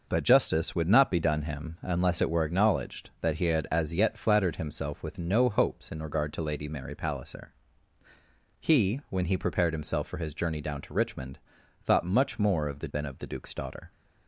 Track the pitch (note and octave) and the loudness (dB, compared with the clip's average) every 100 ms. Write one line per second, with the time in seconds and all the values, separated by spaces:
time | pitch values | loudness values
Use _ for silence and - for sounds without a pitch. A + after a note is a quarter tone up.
0 | _ E2+ D2+ C3+ - D#2+ D#2 E2+ E2 A#2 | _ -2 4 4 4 0 0 -2 4 4
1 | C3+ F2+ D#2+ D2+ D2+ D2 D2+ E2 - F2 | 4 2 2 0 -2 -4 -6 -8 -2 2
2 | F2+ F2 F2+ E2 D#2 F2+ G#2+ D#2 A1 - | 2 2 0 0 0 2 4 2 -2 -12
3 | - _ E2 D#2 E2+ D#2+ D2+ E2 D#2+ E2+ | -16 _ -2 0 2 0 0 0 0 0
4 | G#2+ - - G#2+ F#2 D#2+ D#2 - D2+ D2 | 0 0 2 2 2 -2 -4 -4 -4 -4
5 | D#2 - E2+ G#2+ B2+ G#2+ A#2 - - D#2 | -8 -4 0 2 4 2 0 -2 -10 -6
6 | D#2 D#2 D2+ D#2+ D#2 D2 D2+ D2 C2 D2 | -2 -2 -2 -2 -2 -2 -4 -6 -8 -4
7 | D#2+ C#2 - - - _ _ _ _ _ | -4 -4 -8 -14 -16 _ _ _ _ _
8 | _ - _ _ _ _ - D3+ F#2+ C3 | _ -20 _ _ _ _ 2 4 4 -2
9 | - F#2 F2 F#2 F2 - E2+ D#2 D#2 D#2 | -4 -2 0 0 0 0 0 0 -2 -2
10 | - E2+ D#2+ D2 E2+ D#2 D2+ D2 - E2+ | -2 -6 -6 -2 -2 -2 -4 -6 -4 -2
11 | A#2 - C2 - _ _ _ _ - F#2+ | -2 -4 -8 -10 _ _ _ _ 2 2
12 | F2 G#2 C#3 - G#2 E2+ D2+ C#2+ D2 D2 | 4 2 2 0 0 2 -2 -4 -4 -2
13 | D2 C2+ - C2+ - - C2+ - - _ | -4 -6 -8 -8 -6 -6 -6 -8 -14 _
14 | _ _ | _ _